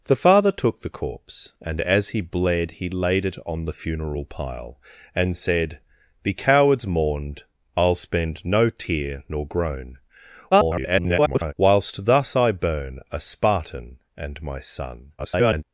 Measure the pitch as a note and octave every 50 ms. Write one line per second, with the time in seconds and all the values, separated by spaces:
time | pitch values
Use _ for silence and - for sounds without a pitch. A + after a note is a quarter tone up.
0 | _ - C3+ - - F3 F#3+ G#3 G3+ G3+ F#3+ - - A#2 - _ - - - -
1 | - C2+ - - _ - - - - - _ _ - D#2+ D#2+ D#2+ - F2 F#2+ G#2
2 | G2+ - - A2 F2+ E2+ - F2+ F2+ F2+ F2 E2+ E2+ E2+ - - F#2 F2 F2+ F2+
3 | F2+ F2+ F#2 G2 F#2+ F#2+ F2 - - E2+ E2 E2 E2 D#2+ D#2 - - E2 D#2+ D#2
4 | D#2 D2+ D2 D2 C#2+ _ - - D2 C2 B1 A#1+ A#1 A#1 B1+ _ _ - - -
5 | - _ _ F2+ F2+ F#2 F2 - - - F2 E2+ E2 D#2 D2 - _ _ _ _
6 | _ _ _ _ _ - - - - C3 C3+ C#3+ C#3+ C#3+ C#3 B2 - G2 F2 D#2+
7 | D#2 D2+ D2 D2 C#2+ D2 C#2+ - - _ _ _ _ _ _ F2 F2 F2+ F2 -
8 | - _ - E2+ E2 D#2+ D#2 - - F2+ G2 A2 A#2 A#2 - - - - F2 D2+
9 | C#2 C#2 C#2 C#2 - - D#2 D2 D2 C#2+ - F2 E2+ D#2 C#2+ C2 B1+ B1+ C2 -
10 | _ _ _ - - - - - - _ F#3 G3+ - E2 E2+ - - F2 F2+ F#2+
11 | F2 F2+ F2 E2+ E2+ - - - E2 D#2 D2 - F#2+ F#2+ G2+ G2+ F#2+ - - -
12 | G2 A2 B2 C#3+ C3+ - - C3 B2 A#2 G2+ F2 - E2+ D#2 D2 C#2 C2 C2 B1+
13 | - _ - D2+ - - - _ - G#2+ G#2 F2+ D#2 - - B1+ A#1 A#1+ B1 _
14 | _ _ _ - E2 D2 C#2+ C#2+ D#2 D2 C2+ C#2 - - - - C#2+ B1 B1 A#1
15 | C2 C#2+ _ - C2+ - - F#2 - - D#2+ D#2 D#2 _